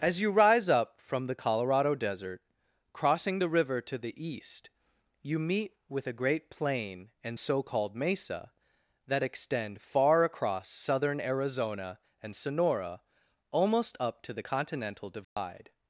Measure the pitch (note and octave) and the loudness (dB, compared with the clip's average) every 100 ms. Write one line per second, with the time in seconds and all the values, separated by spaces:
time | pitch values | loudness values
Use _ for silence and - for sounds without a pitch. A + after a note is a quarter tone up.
0 | E3 F3 G#3 G3 G#3 A#3 F#3 B2+ A2+ _ | 0 0 2 6 8 6 6 4 2 _
1 | - C3 B2+ B2+ A#2+ A2 B2 C3+ C#3+ B2+ | -6 -4 -2 -2 0 2 4 2 2 0
2 | G#2+ F#2+ F#2+ F#2 _ _ _ _ _ - | -2 -2 -8 -10 _ _ _ _ _ 0
3 | C#3+ E3 G3 F#3+ F3 E3 C#3 B2 - B2+ | 2 4 2 0 2 2 2 -2 -4 -6
4 | A#2 - E3 C#3 - - - _ _ _ | -8 -8 -8 -8 -10 -12 -14 _ _ _
5 | _ _ C#3 D#3 D#3+ G3 G#3 _ _ C#3 | _ _ -4 -2 0 -2 -2 _ _ -6
6 | C3+ A#2 C3 D#3+ _ - D3 C3 G#2 F2+ | -4 -2 0 0 _ -4 -2 0 -4 -10
7 | G#2 _ A#2 A#2 - C#3 C3+ A#2+ G#2 A2 | -16 _ -8 -4 0 0 0 -2 -2 -2
8 | D#3 F#3+ - E2 - _ _ _ _ _ | -2 -2 -4 -8 -10 _ _ _ _ _
9 | - C#3 C3 - - B2 G#2+ G2 - C#3 | -4 -2 -2 -4 -2 -2 -4 -10 -2 4
10 | C#3 E3 E3 - A2+ F#2+ - - - C3+ | 6 6 4 0 -2 -2 -6 -6 0 2
11 | C#3+ C#3+ B2 C3+ C#3 C3 A2+ G2+ F#2 F#2 | 2 0 -2 -2 -2 -2 -2 -2 -8 -10
12 | _ _ G#2+ G2+ C#3+ D3 F3 A#2 F2+ F2+ | _ _ -8 -6 -4 0 2 2 -4 -10
13 | _ _ _ _ _ D#3 G3 A3+ A3+ - | _ _ _ _ _ 2 4 2 0 -2
14 | A#2+ - - A2 - C3+ D3+ D3 A2 G2+ | -4 -4 -10 -8 -4 -4 -2 -4 -6 -6
15 | G2+ G#2 G2 G#2 F#2 - - _ | -10 -12 -8 -8 -8 -10 -20 _